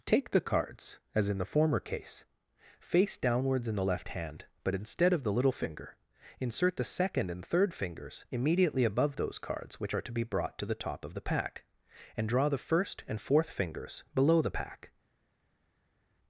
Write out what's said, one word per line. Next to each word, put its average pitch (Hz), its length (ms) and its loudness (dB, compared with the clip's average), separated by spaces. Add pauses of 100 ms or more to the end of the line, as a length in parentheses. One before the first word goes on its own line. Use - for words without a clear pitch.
Take - 260 2
the 180 100 4
cards, - 580 -4 (140)
as 101 160 2
in 101 80 0
the 92 80 0
former 151 340 2
case, - 460 -6 (540)
face - 380 2
downwards 131 500 0
in 107 80 0
the 98 100 2
left 92 240 0
hand, 78 360 -6 (180)
but 95 120 0
instead 170 380 2
of 151 100 -2
the 110 80 0
little 127 200 4
finger, - 460 -8 (420)
insert 131 380 0
the 127 60 -2
second 127 460 0
and 90 160 -6
third 190 280 2
fingers 73 580 -6
immediately 143 520 2
above 123 340 2
those - 200 -2
cards - 420 -8
which 104 160 -2
are 98 80 0
to - 100 -8
be 117 120 0
brought 90 340 -2
to 104 80 -4
the 110 100 -2
top - 280 -6
of 82 100 -8
the 101 60 -4
pack, - 440 -4 (520)
and 110 120 0
draw 127 200 2
the 139 100 0
first - 500 -2
and 110 120 -4
fourth 151 300 2
fingers 78 540 -6 (100)
below 156 260 6
the 117 120 0
pack. - 420 -6 (1400)